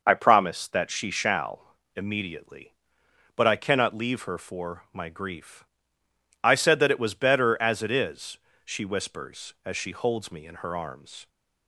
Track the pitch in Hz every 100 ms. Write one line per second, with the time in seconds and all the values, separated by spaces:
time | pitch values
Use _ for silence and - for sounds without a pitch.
0 | - 98 123 107 90 - - 95 85 -
1 | 104 - 110 92 58 50 _ _ _ -
2 | 101 104 92 78 _ 69 - _ _ _
3 | _ _ _ - 113 104 - 139 113 107
4 | 120 127 - 87 - 92 87 85 _ 95
5 | 82 82 98 85 - - _ _ _ _
6 | _ _ _ _ 117 131 - 151 143 127
7 | 113 - 135 135 120 113 113 110 110 131
8 | 92 71 - - _ _ - - 101 98
9 | - - 65 - - _ 95 90 95 85
10 | 123 117 - 80 80 82 87 87 78 67
11 | 78 - - _ _ _